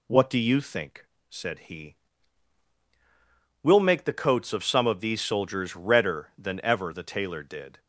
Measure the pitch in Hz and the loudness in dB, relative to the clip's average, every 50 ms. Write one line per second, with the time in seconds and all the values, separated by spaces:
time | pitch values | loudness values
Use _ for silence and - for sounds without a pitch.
0 | _ - 113 131 127 - - 123 113 117 131 143 139 - - 87 76 69 _ - | _ 4 4 4 4 4 0 0 2 2 2 2 0 -4 -8 -8 -8 -8 _ -20
1 | - _ _ _ _ _ - - - 90 78 - - - 82 80 78 73 _ _ | -20 _ _ _ _ _ -16 -10 -8 -8 -10 -10 -14 -16 -16 -14 -14 -18 _ _
2 | _ _ _ _ _ _ _ _ _ _ _ _ _ _ _ _ _ _ _ _ | _ _ _ _ _ _ _ _ _ _ _ _ _ _ _ _ _ _ _ _
3 | _ _ _ _ _ _ _ _ _ _ _ _ - 147 190 208 196 185 180 - | _ _ _ _ _ _ _ _ _ _ _ _ 4 6 6 6 6 4 2 2
4 | _ 151 - - - 151 127 120 - - - 101 - - - 127 120 117 107 90 | _ -6 -6 0 2 2 2 2 0 -4 -6 -4 -4 2 2 2 2 2 0 0
5 | 107 110 113 104 - - 113 101 98 87 101 95 92 87 - 87 87 104 120 120 | -2 -4 -4 -4 -4 -2 -2 -2 -2 -2 -4 -6 -6 -6 -10 -10 0 4 4 4
6 | 104 98 82 76 76 _ _ - 95 98 92 92 - 113 120 98 95 85 76 90 | 4 2 -4 -4 -10 _ _ -10 -8 -6 -6 -4 0 0 0 0 -2 -8 -8 -10
7 | 85 - - 104 101 92 85 78 73 69 78 73 69 67 67 - _ | -12 -6 -6 -4 -4 -4 -6 -10 -10 -12 -14 -14 -14 -14 -20 -20 _